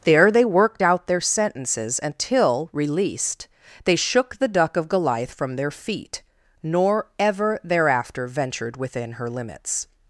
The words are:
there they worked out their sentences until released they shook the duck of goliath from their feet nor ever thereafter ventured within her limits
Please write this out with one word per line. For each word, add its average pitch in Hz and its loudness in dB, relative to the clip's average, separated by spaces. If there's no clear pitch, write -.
there 170 6
they 233 4
worked 202 2
out 180 2
their 180 0
sentences 127 -4
until 151 0
released 143 -4
they 180 4
shook - 0
the 269 -2
duck 175 0
of 160 -2
goliath 135 0
from 131 -6
their 139 -2
feet - -10
nor 185 0
ever 208 0
thereafter 143 0
ventured 127 -4
within 123 -6
her 117 -8
limits 117 -8